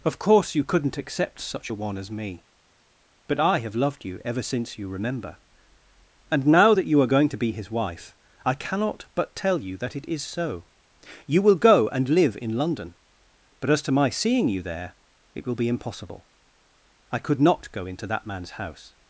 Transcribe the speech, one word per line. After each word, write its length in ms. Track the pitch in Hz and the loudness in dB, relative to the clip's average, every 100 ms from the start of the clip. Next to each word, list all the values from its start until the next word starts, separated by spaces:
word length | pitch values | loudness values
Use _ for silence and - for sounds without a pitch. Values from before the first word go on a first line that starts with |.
Of 140 | 160 - | -2 -2
course 380 | - 214 196 | 4 4 4
you 80 | 202 | -2
couldn't 340 | - 175 143 143 | 0 0 0 -4
accept 420 | - - 180 - | -8 -4 -6 -6
such 320 | - - - | -10 -10 -8
a 60 | |
one 220 | 104 104 98 | -6 -4 -6
as 140 | 95 | -8
me. 340 | 107 104 87 _ _ _ _ _ _ _ _ - | -8 -8 -10 _ _ _ _ _ _ _ _ -4
But 120 | 139 | 0
I 200 | 165 175 | 2 0
have 160 | 113 | -2
loved 300 | 110 143 139 | -2 -2 -2
you 160 | 92 92 | -10 -8
ever 200 | 120 120 | -6 -6
since 360 | - 123 117 - | -4 -4 -4 -8
you 80 | 98 | -8
remember; 520 | 95 113 131 90 - _ _ _ _ _ _ _ _ _ | -4 -4 -6 -10 -14 _ _ _ _ _ _ _ _ _
and 160 | 147 135 | 0 4
now 260 | 165 214 | 6 6
that 140 | 202 | 4
you 160 | 160 147 | 4 4
are 120 | 127 | 4
going 160 | 135 147 | 4 2
to 80 | 107 | 0
be 140 | 120 | -2
his 200 | 90 92 | -4 -6
wife, 440 | 113 95 85 - _ _ _ | -4 -4 -6 -16 _ _ _
I 80 | 131 | -4
cannot 520 | 131 - 196 214 - - | -2 -4 -2 -2 -4 -6
but 200 | - - | -4 -4
tell 240 | - 190 175 | -2 -2 -2
you 160 | 95 92 | -4 -6
that 180 | 123 | -8
it 120 | 139 143 | -8 -6
is 160 | 156 | -6
so. 420 | - - 170 90 - _ _ _ - - | -6 -6 -4 -6 -10 _ _ _ -20 -20
You 160 | - 160 | 2 4
will 140 | 202 | 6
go 340 | 180 170 139 110 | 6 6 6 4
and 200 | 131 127 | 0 2
live 280 | 170 147 101 | 4 4 0
in 180 | 113 113 | -4 -2
London; 360 | 160 127 87 - _ _ _ _ _ _ | -2 -2 -8 -14 _ _ _ _ _ _
but 80 | 120 | 0
as 120 | 147 | 0
to 80 | - | 2
my 180 | 139 139 | 2 2
seeing 400 | - 226 254 160 | 0 0 2 2
you 120 | 95 | 0
there, 340 | 87 82 90 _ _ _ _ | -4 -8 -8 _ _ _ _
it 140 | - 123 | -10 -6
will 80 | 117 | -2
be 140 | 120 | -2
impossible. 560 | 120 120 - 98 101 _ _ _ _ _ _ _ _ _ | -2 -6 -12 -14 -16 _ _ _ _ _ _ _ _ _
I 100 | 123 | -6
could 200 | - 143 | -2 4
not 320 | 151 170 - | 4 4 -4
go 140 | 104 92 | -8 -8
into 200 | 90 101 | -8 -4
that 200 | 107 107 | -6 -4
man's 260 | 95 90 | -10 -10
house." 440 | - 92 76 - _ | -10 -10 -10 -20 _